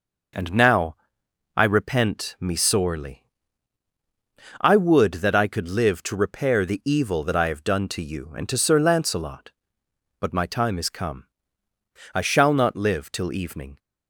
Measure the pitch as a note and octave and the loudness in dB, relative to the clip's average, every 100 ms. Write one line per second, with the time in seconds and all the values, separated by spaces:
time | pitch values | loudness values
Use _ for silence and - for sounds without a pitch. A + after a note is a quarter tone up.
0 | _ _ _ F#2+ F2 G#2 B2 G#2+ E2 - | _ _ _ -10 -4 4 4 4 0 -6
1 | _ _ _ _ _ - G#2+ G#2 - B2+ | _ _ _ _ _ 0 4 2 0 0
2 | G#2+ F2 - - F#2 E2+ - G#2+ F2+ D#2+ | 0 -2 -12 -8 -6 -2 0 0 0 -4
3 | C#2 C2+ _ _ _ _ _ _ _ _ | -10 -16 _ _ _ _ _ _ _ _
4 | _ _ _ _ - - D3+ G#3 F3 D#3 | _ _ _ _ -20 -2 4 4 6 6
5 | G2+ F2 G2+ G#2 G#2 A2+ E2+ G2 A2+ F2 | 6 2 2 2 2 -2 -4 0 2 0
6 | - G2 G2+ - C#3 A2+ F2+ G2+ C#3+ D3 | -6 -4 -4 -2 0 0 0 -2 -2 -2
7 | A#2+ E2 D2+ E2+ E2 D2+ - G2 F#2+ - | 0 -2 -2 0 0 -2 -2 -2 -2 -6
8 | D2+ D2+ D#2+ D2+ - B2+ - D#3 D#3 E3 | -8 -10 -12 -12 -6 -2 2 2 4 0
9 | D#3 E3+ D#3 C3+ - _ _ _ _ _ | -2 -6 -8 -12 -20 _ _ _ _ _
10 | _ _ F2+ F2+ F2 A#2+ A#2 F2+ E2 - | _ _ -6 -4 -4 -4 -4 -2 -6 -6
11 | F2 C2+ _ _ _ _ _ _ _ _ | -10 -10 _ _ _ _ _ _ _ _
12 | - F#2 F2+ - D3 C#3+ A#2+ - G#2 E2 | -8 -6 0 2 4 4 0 0 -2 -2
13 | D2 - F2+ E2+ E2+ D#2+ C2+ C#2 _ _ | -6 -8 -6 -6 -8 -10 -14 -18 _ _